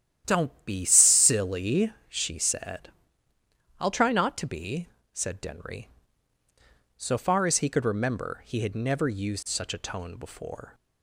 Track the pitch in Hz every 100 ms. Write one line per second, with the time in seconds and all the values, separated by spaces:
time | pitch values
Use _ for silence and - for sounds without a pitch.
0 | _ _ - 185 147 - - 92 90 -
1 | - - - 107 92 92 98 156 220 -
2 | _ - - 82 - - 92 92 - _
3 | _ _ _ _ _ _ _ - 196 -
4 | 226 202 202 - - 78 90 151 175 _
5 | _ - 95 92 80 73 - 95 - -
6 | _ _ _ _ _ _ _ _ _ _
7 | - 123 - 185 185 - 143 147 120 104
8 | 123 117 50 - - 113 107 107 120 123
9 | 147 98 101 101 - - 92 - - 98
10 | 85 95 - - - - - - _ _